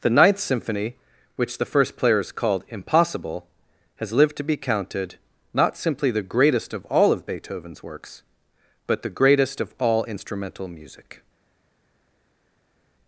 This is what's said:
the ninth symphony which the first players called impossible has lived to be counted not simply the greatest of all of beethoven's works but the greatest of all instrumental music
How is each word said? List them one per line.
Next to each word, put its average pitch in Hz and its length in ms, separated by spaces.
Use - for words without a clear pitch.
the 123 80
ninth 165 300
symphony 110 560
which - 240
the 131 60
first - 300
players 107 360
called 101 380
impossible 92 800
has 104 140
lived 147 260
to 147 60
be 147 140
counted 98 600
not 143 240
simply 143 320
the 107 140
greatest 120 500
of 101 120
all 170 260
of 95 120
beethoven's 85 600
works - 400
but 113 160
the 107 80
greatest 135 500
of 104 180
all 113 280
instrumental 98 640
music - 560